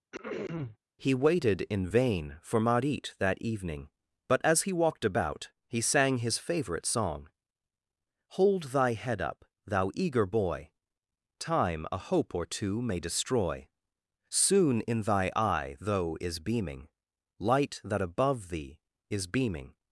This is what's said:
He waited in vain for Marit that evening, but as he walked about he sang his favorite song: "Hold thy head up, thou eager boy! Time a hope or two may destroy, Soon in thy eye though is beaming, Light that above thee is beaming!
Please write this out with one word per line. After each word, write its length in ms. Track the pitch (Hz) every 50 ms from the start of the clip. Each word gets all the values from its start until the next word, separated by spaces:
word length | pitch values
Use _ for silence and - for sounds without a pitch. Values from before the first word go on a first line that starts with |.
| _ _ - - 226 226 233 220 208 180 160 165 143 117 - _ _ _ _ _
He 140 | - 139 131
waited 480 | 127 131 156 175 180 - 113 95 85 - -
in 180 | 107 98 92
vain 520 | 90 98 120 131 127 104 85 76 73 71 73
for 160 | - - - 113
Marit 560 | 110 117 120 120 123 151 127 - - - - _
that 200 | 101 95 92 -
evening, 460 | - 117 113 104 95 85 78 71 73 - _ _ _ _ _ _ _
but 140 | - 127 131
as 200 | - 156 165 160
he 100 | - 196
walked 320 | 185 165 165 160 - _ -
about 460 | 107 90 117 90 76 69 - - - _ _ _ _
he 120 | - 117
sang 380 | 113 - - 147 135 135 131 120
his 240 | 117 117 - -
favorite 440 | - - 170 170 120 87 82 - -
song: 440 | - - 120 107 87 73 71 71 - _ _ _ _ _ _ _ _ _ _ _ _ _ _ _ _ _ _ _ _
"Hold 440 | - - 190 202 196 185 151 127 123
thy 200 | 143 131 123 117
head 260 | 104 - 131 117 95
up, 240 | 85 64 - _ - _ _ _ _
thou 280 | 101 101 95 95 98 -
eager 320 | - 190 175 131 120 104
boy! 460 | 92 104 113 101 87 78 69 69 - _ _ _ _ _ _ _ _ _ _ _ _ _ _
Time 480 | - 160 165 151 117 90 82 78 80 -
a 60 | - 92 - -
hope 240 | 185 175 - _ -
or 100 | 87 82
two 380 | _ - - 107 98 101 113
may 160 | 127 117 95 87
destroy, 720 | 78 85 - - - - 131 120 95 82 71 65 65 _ _ _ _ _ _ _ _ _ _ _ _ _
Soon 520 | - - - - 190 196 180 147 123 110 - -
in 140 | 120 113
thy 280 | 104 113 104 98 92 90 -
eye 400 | - 110 104 87 78 69 67 69 67
though 380 | 92 104 104 95 87 82 78 -
is 200 | - 90 82 82
beaming, 480 | 78 107 113 120 98 78 67 65 69 - _ _ _ _ _ _ _ _ _ _
Light 420 | 87 107 127 139 147 - - - -
that 180 | 101 104 98
above 460 | 95 85 85 - 131 139 139 120 95 87
thee 320 | 90 80 71 67 73 _ _ _ _ _ _ _
is 200 | 104 101 92 87
beaming! 480 | - 127 131 113 85 73 65 - _ _ _ _